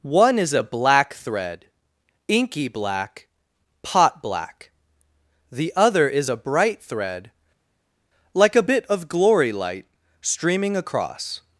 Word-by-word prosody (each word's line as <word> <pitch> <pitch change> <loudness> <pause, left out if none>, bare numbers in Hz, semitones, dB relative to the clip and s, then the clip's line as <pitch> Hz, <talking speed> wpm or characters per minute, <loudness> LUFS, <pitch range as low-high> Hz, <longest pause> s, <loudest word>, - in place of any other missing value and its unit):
One 205 - +4
is 175 -6 0
a - - +1
black 135 +4 +3
thread, 90 -5 -8 0.6
inky 210 - 0
black, 100 -3 -7 0.6
pot - - +3
black. - - -9 0.8
The 155 +6 -4
other 195 -7 +4
is 140 -2 -1
a 115 - -2
bright 145 - 0
thread, 95 +1 -8 1.0
like 210 +4 +5
a 235 - +6
bit 265 +4 0
of 200 -4 -3
glory 180 - +3
light 95 -2 -7 0.4
streaming 185 - -1
across. 185 - -5
145 Hz, 120 wpm, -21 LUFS, -, 1.0 s, a